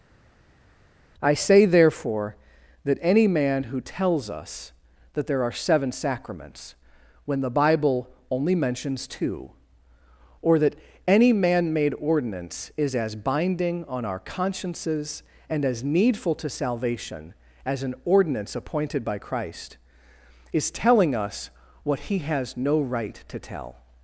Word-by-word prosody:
I 145 +2 +4
say 200 +7 +8
therefore 155 - +4 0.5
that 140 -1 +1
any 205 +6 +6
man 140 -7 +1
who 130 +2 -5
tells 180 -7 -1
us - - -10 0.4
that 150 - -3
there 135 -3 0
are 120 - -2
seven 150 -7 +1
sacraments, 105 - -7 0.5
when 140 -2 -2
the 130 -2 -2
Bible 145 -3 +3 0.2
only 145 +8 +1
mentions 135 -3 -2
two, - - -6 0.9
or 165 -1 +5
that 150 -1 +3 0.3
any 230 +6 +7
man 175 -5 +3
made 145 -3 +1
ordinance 120 - -3
is 145 -3 -1
as 110 -3 -2
binding 170 - -1
on 125 -2 -5
our 95 -2 -4
consciences 170 - -4 0.3
and 150 -3 -1
as 125 -2 -2
needful 175 - +2
to 155 -1 -6
salvation 120 - -5 0.3
as 135 0 -3
an 130 -1 -4
ordinance 170 - +2
appointed 150 -5 -4
by 105 -2 -4
Christ, - - -8 0.8
is 160 0 +1
telling 200 - +4
us 100 - -5 0.3
what 145 -2 -1
he 200 - -2
has 145 -7 -3
no 145 +5 +1
right 120 -6 -4
to - - -8
tell. - - -12
145 Hz, 130 wpm, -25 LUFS, 125-165 Hz, 0.9 s, say